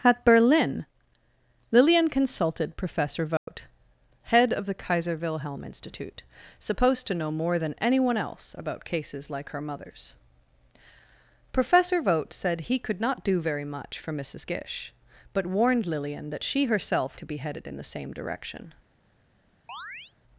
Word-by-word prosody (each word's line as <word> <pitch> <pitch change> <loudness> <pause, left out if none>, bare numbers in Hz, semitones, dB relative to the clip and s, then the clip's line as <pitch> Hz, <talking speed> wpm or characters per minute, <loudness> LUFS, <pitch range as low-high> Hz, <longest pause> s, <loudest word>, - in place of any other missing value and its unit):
At 245 -1 +6
Berlin 235 +6 +6 0.9
Lillian 325 +8 +7
consulted 175 - 0
Professor 165 -4 -2
Vogt, 160 0 -5 0.6
head 235 0 +6
of 200 - -1
the 195 - -2
Kaiser 175 -2 -1
Wilhelm 155 -3 -5
Institute, - - -10 0.3
supposed 255 0 +2
to 200 - -1
know 160 -3 -3
more 165 +3 0
than 155 -2 -3
anyone 245 +1 +3
else - - -5
about - - -7
cases 145 -4 -5
like 140 -1 -7
her 145 - -7
mother's. 145 -1 -8 1.4
Professor 355 +7 +5
Vogt 165 - +1
said 170 -3 0
he 255 +9 0
could 215 -4 -4
not 245 +4 -1
do 190 -3 +2
very 150 -3 -2
much 145 -1 -8
for 160 - -7
Missus 140 -3 -5
Gish, - - -6 0.4
but 195 -2 0
warned 230 +5 +3
Lillian 150 -2 -5
that 150 - -5
she 280 0 +2
herself 200 - 0
to - - -12
be 150 -1 -6
headed 145 +1 -8
in 70 0 -10
the 70 - -10
same - - -6
direction. - - -9
175 Hz, 145 wpm, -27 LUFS, 150-245 Hz, 1.4 s, Lillian